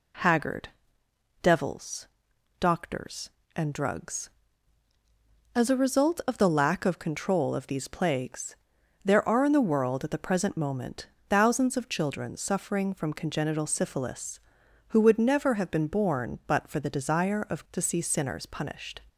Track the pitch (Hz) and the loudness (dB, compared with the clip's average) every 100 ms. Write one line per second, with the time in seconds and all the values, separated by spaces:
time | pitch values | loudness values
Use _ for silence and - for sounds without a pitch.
0 | _ - 180 160 - - - _ _ _ | _ 0 2 2 0 -8 -10 _ _ _
1 | _ _ _ _ 180 165 120 - - - | _ _ _ _ 4 4 2 -8 -12 -14
2 | - _ _ _ _ _ 180 165 - - | -14 _ _ _ _ _ 0 0 -4 -10
3 | - - - _ _ - 156 143 135 82 | -10 -14 -16 _ _ -6 -6 -2 -4 -4
4 | - - - _ _ _ _ _ _ _ | -10 -12 -12 _ _ _ _ _ _ _
5 | _ _ _ _ _ 240 233 262 269 269 | _ _ _ _ _ 0 2 2 2 4
6 | 302 339 - 240 190 151 143 185 196 170 | 2 2 -4 2 4 6 2 2 -2 -2
7 | 170 147 - 185 131 135 - 135 - - | -6 -4 0 0 2 -2 -4 -6 -6 -2
8 | 180 131 127 - - - _ _ _ _ | 0 0 -4 -12 -14 -16 _ _ _ _
9 | 196 208 - 226 294 294 214 143 127 131 | 4 4 6 2 4 4 4 2 0 -2
10 | 156 156 - 185 202 165 147 135 123 - | -4 -6 0 0 0 0 -2 -2 -6 -12
11 | - _ _ 202 220 240 254 254 226 - | -18 _ _ 4 4 4 0 -2 -6 -2
12 | 151 123 120 - - 196 - 202 196 190 | -2 -2 -8 -8 -4 -4 -2 -2 -2 -2
13 | 156 147 156 156 156 156 151 - 185 - | -6 -4 -4 -2 -2 -2 -4 -2 -2 -2
14 | 127 - - - _ _ _ _ _ 226 | -6 -8 -12 -14 _ _ _ _ _ 6
15 | 220 220 233 285 285 214 190 160 156 208 | 6 6 2 2 0 0 0 0 0 0
16 | 202 131 120 147 - 147 - 156 143 143 | 0 0 -4 -8 -2 -2 0 -6 -4 -4
17 | 131 160 190 208 - 165 - - - 170 | 0 0 0 -2 -4 -8 -6 -6 -2 -2
18 | - - 135 80 - - 151 - - - | -2 -2 -2 -6 -10 -8 -8 -8 -14 -16
19 | - | -20